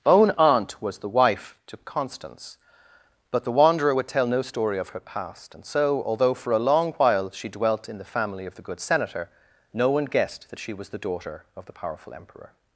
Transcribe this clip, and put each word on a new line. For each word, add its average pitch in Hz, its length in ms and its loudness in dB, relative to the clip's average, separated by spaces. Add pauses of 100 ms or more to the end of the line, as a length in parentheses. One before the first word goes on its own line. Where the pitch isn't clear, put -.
Own 196 320 8
aunt 131 440 2
was 101 160 -6
the 104 120 -10
wife 113 460 2 (120)
to - 100 -16
Constance, - 800 -10 (720)
but 120 140 -2
the 127 80 -4
wanderer 147 420 4
would 131 160 -2
tell 131 200 0
no 123 140 0
story 110 380 -2
of 92 100 -6
her 92 120 -12
past, - 560 -12
and 107 100 -20
so, 143 400 0
although 123 300 2
for 120 180 -4
a 110 60 2
long 156 340 2
while 98 380 2
she - 180 -10
dwelt 110 400 -2
in 110 80 -10
the 95 80 -14
family 101 400 -6
of 90 100 -12
the - 60 -16
good 92 180 -10
senator, 104 520 -2 (420)
no 123 160 2
one 147 160 0
guessed - 460 -4
that - 80 -14
she - 140 -10
was 98 160 -12
the 101 100 -12
daughter 87 460 -8 (100)
of 92 100 -16
the - 80 -20
powerful 78 400 -10
Emperor. - 380 -20 (240)